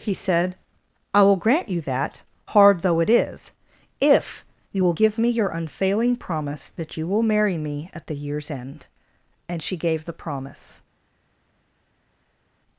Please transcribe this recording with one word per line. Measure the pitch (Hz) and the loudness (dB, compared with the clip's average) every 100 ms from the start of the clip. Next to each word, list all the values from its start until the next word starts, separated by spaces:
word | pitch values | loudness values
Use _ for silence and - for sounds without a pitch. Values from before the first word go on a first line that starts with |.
He | - | -4
said, | 190 - 170 180 - _ _ _ _ _ | -4 0 0 0 -6 _ _ _ _ _
"I | 202 | 4
will | 202 | 4
grant | 190 220 269 254 | 4 2 0 0
you | 175 | -4
that, | 143 127 143 - _ _ - | -2 -4 -4 -8 _ _ 0
hard | 214 202 185 | 6 6 6
though | 180 165 | 2 2
it | 165 | 4
is, | 226 113 - - _ _ _ _ _ | 4 2 -8 -18 _ _ _ _ _
if | 294 220 - - - _ _ | 4 4 2 -16 -18 _ _
you | 190 | 0
will | 180 | 0
give | 165 214 214 | 4 2 2
me | 233 | 0
your | 233 208 | 0 -2
unfailing | 165 160 - 190 202 240 247 | -2 -8 -2 0 0 0 -2
promise | - 160 147 143 - | -4 -4 -4 -8 -10
that | - 160 - | -10 -8 -6
you | 165 | -2
will | 202 | 0
marry | 226 214 208 170 | 2 2 0 -2
me | 151 143 160 | -4 -6 -8
at | 151 - | -14 -8
the | 143 | -8
year's | 143 147 - | -4 -6 -6
end." | 135 127 147 - _ _ _ _ _ - | -8 -10 -14 -20 _ _ _ _ _ -10
And | 170 | -8
she | - 175 | -6 -2
gave | 170 160 | -2 -2
the | 160 - | -4 -10
promise. | 165 139 135 - - - _ _ _ _ _ _ _ _ _ _ _ _ _ _ _ _ _ _ _ | -8 -8 -8 -14 -20 -20 _ _ _ _ _ _ _ _ _ _ _ _ _ _ _ _ _ _ _